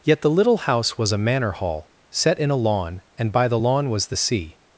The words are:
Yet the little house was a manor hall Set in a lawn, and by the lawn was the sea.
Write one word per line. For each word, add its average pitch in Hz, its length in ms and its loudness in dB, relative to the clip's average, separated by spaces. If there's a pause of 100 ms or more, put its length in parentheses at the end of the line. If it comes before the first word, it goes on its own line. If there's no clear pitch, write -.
Yet 151 180 2
the 151 100 2
little 214 260 4
house 120 400 -2
was 107 140 0
a 104 60 0
manor 113 340 0
hall 82 380 -6 (240)
Set - 260 0
in 143 120 -2
a 139 60 0
lawn, 98 440 -2 (160)
and 113 140 -2
by 123 160 2
the 117 120 0
lawn 127 340 0
was 104 160 -2
the - 100 -8
sea. 87 420 -4 (180)